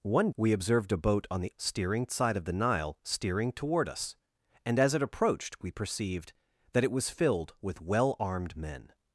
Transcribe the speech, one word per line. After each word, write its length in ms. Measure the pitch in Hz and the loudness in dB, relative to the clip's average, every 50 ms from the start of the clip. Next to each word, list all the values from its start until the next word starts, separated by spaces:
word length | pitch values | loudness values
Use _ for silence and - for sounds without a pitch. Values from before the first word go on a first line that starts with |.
| - | -2
One 280 | 101 110 156 220 208 - | 2 2 4 4 2 2
we 160 | - 110 110 | 2 4 4
observed 400 | 110 98 90 107 117 120 104 95 | 4 2 4 2 2 2 4 0
a 60 | 107 85 | -2 2
boat 280 | - 107 104 104 - - | 4 2 2 2 0 -2
on 100 | 95 92 | -4 -4
the 120 | 90 - _ - | -4 -4 _ -6
steering 480 | - - - - 92 90 104 117 123 - | -8 -6 -4 -2 -2 0 0 -2 -2 -4
side 260 | - - 131 117 107 | 0 0 0 2 0
of 80 | 98 82 | 0 -2
the 80 | 87 | -2
Nile 460 | 87 95 113 123 113 82 76 76 78 _ _ | 0 0 2 2 0 0 -2 -4 -8 _ _
steering 480 | - - - - 95 90 101 113 127 | -8 -6 -4 -2 -2 0 0 -2 -2
toward 360 | - - 143 147 165 170 135 - | -2 -4 -4 0 0 0 0 -2
us, 280 | - - - - - _ _ _ _ _ _ _ _ _ _ | -4 -8 -8 -10 -10 _ _ _ _ _ _ _ _ _ _
and 140 | 120 117 127 | 0 4 4
as 140 | 135 139 143 | 4 4 4
it 80 | 156 | 2
approached 600 | 139 117 - - 220 220 113 - - - - _ | 0 -2 0 2 2 2 2 0 -6 -14 -12 _
we 80 | - 90 | -8 -8
perceived, 640 | - - 107 - - - 107 95 90 87 82 - - _ _ _ _ _ _ _ | -6 -6 -6 -6 -4 -4 -4 -4 -4 -6 -8 -10 -20 _ _ _ _ _ _ _
that 100 | - 123 | 0 2
it 80 | 120 - | 2 2
was 180 | 117 131 - - | 0 -2 -4 -4
filled 460 | - - 175 147 107 85 80 - - _ | -2 0 2 2 2 0 -2 -6 -10 _
with 180 | - 95 87 - | -6 -6 -6 -6
well 360 | 82 85 101 113 127 139 - - | -2 0 2 2 2 2 0 -2
armed 380 | 107 95 92 90 90 85 - | -2 -2 -2 -2 -4 -4 -6
men. 360 | 78 80 78 73 65 57 - _ _ _ _ | -8 -8 -8 -8 -12 -14 -18 _ _ _ _